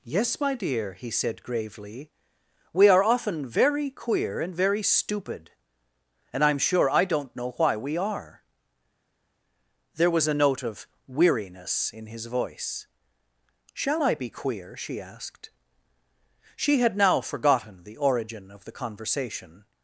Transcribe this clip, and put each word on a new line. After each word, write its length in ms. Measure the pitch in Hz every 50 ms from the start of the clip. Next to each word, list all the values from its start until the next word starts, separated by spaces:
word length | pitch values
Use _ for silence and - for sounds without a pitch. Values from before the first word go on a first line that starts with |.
| _
"Yes, 360 | 117 131 185 240 - - -
my 160 | 285 277 269
dear," 380 | - 208 156 131 113 104 98 90
he 180 | - 127 117
said 320 | - - - 117 110 - -
gravely, 640 | - 123 117 110 107 - - 104 104 107 123 151 _ _ _ _ _ _ _ _ _ _ _ _ _ -
"we 140 | 170 196
are 160 | 208 185 185 196
often 440 | 214 240 240 - 214 175 156 139
very 440 | 120 117 180 240 285 285 294 294 277
queer 500 | - - - 240 220 165 117 98 101 120
and 140 | 160 185 175
very 260 | 165 185 196 202 220
stupid, 720 | 202 - - - - - 208 208 - - 107 85 80 - _ _ _ _ _ _ _ _ _ _ _ _ _ _ _ _ -
and 100 | 135 151
I'm 140 | 147 147
sure 320 | 139 - - 180 180 156 135
I 160 | 139 160 190
don't 300 | 180 170 147 139 127 _
know 160 | 127 120 127
why 260 | 123 - 165 143 117
we 200 | 107 120 143 151
are." 440 | 170 190 214 208 131 85 76 - _ _ _ _ _ _ _ _ _ _ _ _ _ _ _ _ _ _ _ _ _ _ _ _ _ _ _ _ _ _ _ _
There 160 | 151 165 175
was 160 | 165 165 147
a 80 | 151 147
note 280 | 147 147 143 135 123
of 240 | 135 117 104 - - _ _ _ _
weariness 840 | - 127 135 175 175 139 117 101 90 90 92 87 - - - - -
in 140 | - 113 113
his 200 | 107 113 113 110
voice. 600 | 117 120 127 117 87 76 - - - - - - _ _ _ _ _ _ _ _ _ _ _ _ _ _ _ _ _ _
"Shall 300 | - - 269 294 330
I 140 | 302 233 160
be 140 | - 131 113
queer?" 460 | - - - 135 117 98 90 92 117
she 240 | 127 - - 139 107
asked. 520 | 92 92 101 120 - - _ _ - - _ _ _ _ _ _ _ _ _ _ _ _ _ _ _ _ _ _ _ - _
She 240 | - - - 294 247
had 180 | 247 226 190
now 240 | 202 202 190 170 135
forgotten 640 | - - - 123 120 147 135 120 - 110 95 92 87
the 140 | 101 110
origin 520 | 143 147 139 127 120 110 98 113 104 98 95
of 140 | 101 101 -
the 100 | 110 -
conversation. 920 | - 135 117 107 101 110 - - 147 131 113 - - - 80 80 101 104 _ _ _